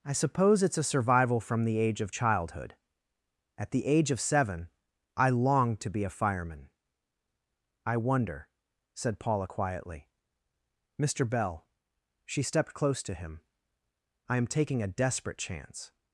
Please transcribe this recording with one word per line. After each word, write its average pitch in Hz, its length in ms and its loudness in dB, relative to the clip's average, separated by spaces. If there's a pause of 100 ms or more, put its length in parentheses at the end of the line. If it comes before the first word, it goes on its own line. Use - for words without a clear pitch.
I 143 100 -6
suppose 190 500 4
it's 175 160 0
a 156 40 0
survival 123 560 4
from 113 240 0
the 113 140 0
age 110 240 0
of 104 100 -4
childhood. 87 680 -2 (800)
At - 160 -6
the 131 120 0
age 147 280 2
of 117 80 -2
seven 101 480 0 (480)
I 131 120 4
longed 123 520 2
to 107 100 -6
be 104 140 -2
a 92 100 -6
fireman." 85 540 -4 (1160)
"I 117 120 0
wonder," 113 500 0 (480)
said 113 240 -4
Paula 101 300 -2
quietly. 90 640 -6 (920)
"Mister 143 260 0
Bell" 107 420 -2 (600)
she - 160 -4
stepped - 320 -2
close 139 300 0
to 95 120 -6
him 80 240 -12 (880)
"I 123 80 -2
am 123 120 2
taking 143 360 0
a 95 120 -4
desperate - 420 -2
chance. - 560 -12 (200)